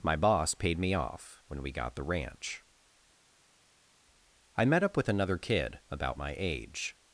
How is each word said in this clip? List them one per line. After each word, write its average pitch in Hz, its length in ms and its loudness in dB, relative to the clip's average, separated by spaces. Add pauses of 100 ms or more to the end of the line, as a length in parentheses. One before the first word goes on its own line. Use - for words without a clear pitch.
My 80 120 2
boss 82 400 4
paid 85 240 0
me 92 140 2
off - 540 -4
when 71 140 -8
we 67 100 -6
got 64 240 -6
the 69 80 -6
ranch. - 600 -6 (1900)
I 113 80 4
met 165 180 4
up 202 140 0
with 143 120 2
another 98 280 2
kid 82 420 0 (120)
about 67 280 -4
my 71 220 -6
age. 76 580 -6 (160)